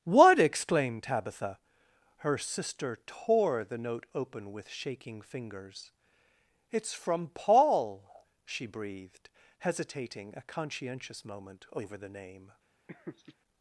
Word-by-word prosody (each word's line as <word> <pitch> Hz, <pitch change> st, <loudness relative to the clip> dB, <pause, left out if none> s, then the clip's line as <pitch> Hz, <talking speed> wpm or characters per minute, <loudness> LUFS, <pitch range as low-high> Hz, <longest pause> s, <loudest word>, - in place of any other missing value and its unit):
"What!" 315 Hz, -, +11 dB
exclaimed 140 Hz, -6 st, +2 dB
Tabitha. -, -, -5 dB, 0.6 s
Her -, -, -1 dB
sister -, -, -5 dB
tore 215 Hz, -, +2 dB
the 120 Hz, -, -8 dB
note 115 Hz, 0 st, -7 dB
open 105 Hz, -5 st, -8 dB
with 105 Hz, -2 st, -13 dB
shaking 120 Hz, -5 st, -9 dB
fingers. 100 Hz, -5 st, -13 dB, 0.8 s
"It's 220 Hz, -1 st, -3 dB
from 170 Hz, -3 st, -3 dB
Paul!" 105 Hz, -, +4 dB, 0.2 s
she -, -, -6 dB
breathed, 95 Hz, -4 st, -12 dB, 0.3 s
hesitating 140 Hz, -, -6 dB
a -, -, -12 dB
conscientious 130 Hz, -7 st, -9 dB
moment 95 Hz, -2 st, -15 dB
over 105 Hz, -, -9 dB
the 100 Hz, 0 st, -14 dB
name. 95 Hz, 0 st, -17 dB
115 Hz, 105 wpm, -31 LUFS, 100-160 Hz, 0.8 s, What